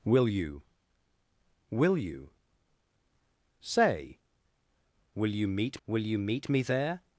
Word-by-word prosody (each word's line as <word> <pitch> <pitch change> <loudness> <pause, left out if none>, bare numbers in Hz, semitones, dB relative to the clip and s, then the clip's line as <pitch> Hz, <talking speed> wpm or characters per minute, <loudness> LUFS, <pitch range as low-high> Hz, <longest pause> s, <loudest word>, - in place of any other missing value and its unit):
Will 125 +2 +5
you? 80 -9 -3 1.1
will 155 - +4
you? 70 - -6 1.3
Say, - - +2 1.0
will 105 +1 0
you 105 0 -1
meet 105 +6 -2
will 110 +1 -1
you 110 0 -1
meet 110 +8 -3
me 135 -2 +3
there 140 +8 -1
110 Hz, 110 wpm, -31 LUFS, 100-130 Hz, 1.3 s, Will